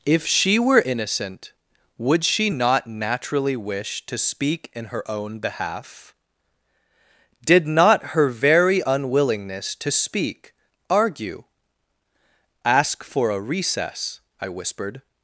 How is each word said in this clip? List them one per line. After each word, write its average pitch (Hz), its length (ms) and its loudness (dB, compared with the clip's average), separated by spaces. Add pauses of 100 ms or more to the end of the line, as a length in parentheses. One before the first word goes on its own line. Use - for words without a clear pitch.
If 160 200 2
she - 320 2
were 247 240 4
innocent, 107 720 -6 (440)
would 151 280 2
she 214 240 0
not 127 400 2
naturally 123 680 -2
wish 101 500 -6
to 120 120 -8
speak - 540 -4
in 117 140 -10
her 110 240 -8
own 107 300 -6
behalf? 98 760 -8 (1300)
Did 165 240 6
not 170 360 4 (120)
her 147 140 4
very 160 560 4
unwillingness 127 920 0
to - 160 -4
speak - 640 -4 (360)
argue 170 540 -2 (1200)
"Ask 131 400 2
for 123 260 0
a 101 100 0
recess," 104 800 -6 (200)
I 98 80 -6
whispered. 98 540 -8 (220)